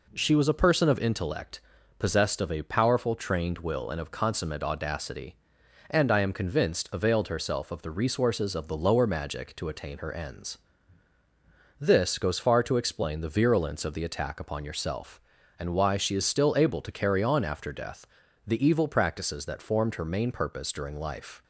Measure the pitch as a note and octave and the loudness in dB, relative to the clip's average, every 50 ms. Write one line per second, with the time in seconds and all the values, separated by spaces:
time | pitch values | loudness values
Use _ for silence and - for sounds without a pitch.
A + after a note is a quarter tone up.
0 | _ _ - - - - D3+ D3+ C#3 D3 D3 - - F3+ E3+ - F3 D#3 B2+ - | _ _ -6 -4 2 4 4 4 4 4 4 6 6 4 6 6 4 4 4 4
1 | A2 A#2 A2 - F2+ D2+ D#2 - - _ - - _ _ _ _ _ _ _ _ | 2 0 0 0 -2 -4 -4 -6 -10 _ -18 -20 _ _ _ _ _ _ _ _
2 | - F#2+ - G#2 G#2 G#2 - - G2+ E2+ D#2+ D#2 D2+ _ - A2+ A2+ A#2 B2 A#2 | -2 2 4 4 4 4 2 -2 -2 -2 -2 -4 -4 _ 2 4 4 6 4 2
3 | - A#2 A2+ - - - G2 F2 E2+ F2 E2+ E2 E2 E2+ D2+ C2+ A#1 G#1+ D#2 E2 | 2 -2 -4 -2 -2 -2 0 0 0 -2 -2 -2 -4 -4 -4 -4 -4 -4 -4 -6
4 | D#2+ - - - A2 A2 G#2+ - F#2 D#2+ D2+ D2 C#2+ D2 D2+ D2 F2 D2 D2 C#2 | -6 -8 -4 -2 0 0 0 -2 -4 -4 -4 -4 -4 -4 -4 -4 -4 -4 -4 -6
5 | - - B1+ C2+ C2 - - _ _ _ _ _ _ _ _ - - - - D#3+ | -6 -8 -8 -10 -10 -12 -16 _ _ _ _ _ _ _ _ -20 -12 -2 0 2
6 | D3 A#2+ G#2+ G#2 G2+ G2 F#2+ - G2 F2+ G#2 D#3 A#2+ E2 E2 - - - - F2 | 4 4 4 4 4 2 0 -2 -4 0 2 2 2 2 0 -4 -6 -6 -4 0
7 | G2 A2 A2+ A2 G2+ - E2 D#2+ - - D2+ C#2 C2+ - E2+ D#2 - E2 D#2 F#2 | 2 2 2 2 0 -2 -6 -6 -4 -4 -4 -4 -4 -6 -10 -8 -8 -8 -4 -2
8 | A#2 C3 - - B2+ A#2+ G#2+ - G#2+ G2+ - E2 D#2+ D#2+ D#2+ D2+ D#2+ F#2+ A2 B2 | -2 -2 0 2 0 0 2 0 -4 -2 -2 -6 -4 -4 -4 2 4 4 4 4
9 | B2 G#2 F2 D#2 C#2+ C#2+ - B1 C2 - - - - D#2 D2+ - - D2 C#2+ C2+ | 4 2 0 -2 -4 -6 -8 -8 -10 -10 -10 -8 -8 -8 -6 -8 -10 -10 -10 -8
10 | - D#2+ - E2+ D#2+ C2+ B1 - - - - - _ _ _ _ _ _ - _ | -8 -8 -6 -6 -8 -8 -10 -12 -12 -14 -14 -14 _ _ _ _ _ _ -20 _
11 | _ _ _ _ _ _ _ _ _ _ _ _ _ _ _ _ C#3+ E3 F#3+ G#2+ | _ _ _ _ _ _ _ _ _ _ _ _ _ _ _ _ 4 4 6 6
12 | F2+ - - - - F#2 F2 - - B2+ A#2 A#2+ A#2+ - C3+ B2 A#2+ - - - | 4 0 -2 -2 0 -2 -2 0 2 4 4 4 4 2 -2 0 0 -2 -4 -2
13 | - D#2 D2+ D#2+ E2 E2 D#2 G#2 A2+ B2 A#2 G2 D#2+ D2 D#2 - - E2 D2 D#2+ | -4 -4 -2 -4 -6 -2 2 2 4 4 4 2 2 -2 -4 -6 -6 -6 -4 -4
14 | D2+ - - - D#2 C2+ - - - - D#2 D2 D2+ D2 D2 - - F2+ C#2 A1 | -6 -6 -4 -4 -6 -6 -6 -10 -8 -8 -8 -8 -8 -8 -8 -6 -4 -4 -6 -6
15 | - - - - _ _ _ _ _ _ _ _ F2 F2 E2+ F2+ G2 G2 G2 G2 | -10 -14 -20 -20 _ _ _ _ _ _ _ _ -6 -2 2 2 4 4 2 0
16 | - - G2 G2 - - - - C#3+ D3 - C#3+ D#3 D#3+ F#2+ D#2 - - - - | -2 0 -2 0 -2 0 0 2 2 2 4 4 2 2 0 -4 -8 -8 -6 -2
17 | - G2+ G2 F#2+ G#2 A#2+ D3 D3 G2 D2+ D2 - - - C#2+ - - G#1 - - | 0 2 2 2 2 2 0 0 0 -2 -6 -6 -8 -10 -8 -8 -10 -10 -12 -14
18 | - _ _ _ _ _ _ _ _ G2+ A2+ A2+ C3+ D3+ E3 D3+ D#3+ C#3+ - A#2+ | -20 _ _ _ _ _ _ _ _ -2 0 4 4 4 4 4 2 2 2 2
19 | F#2+ E2 - - F#2 - D#2 D2 - - D2 - - - A2 A2 A2 A2+ G#2+ - | 2 2 0 -4 -8 -6 -6 -6 -6 -8 -8 -10 -2 0 2 2 2 2 0 -4
20 | E2 D#2+ F2 G2+ A#2 B2 A#2+ - D#2+ D#2 _ C#2 C#2 - - D#2 C#2+ C#2+ D2 D2 | -4 -2 -2 -2 -2 -2 -2 -4 -4 -4 _ -8 -8 -8 -6 -6 -6 -6 -6 -6
21 | D#2 D2+ C2 - - - - - _ | -6 -6 -6 -8 -12 -16 -18 -20 _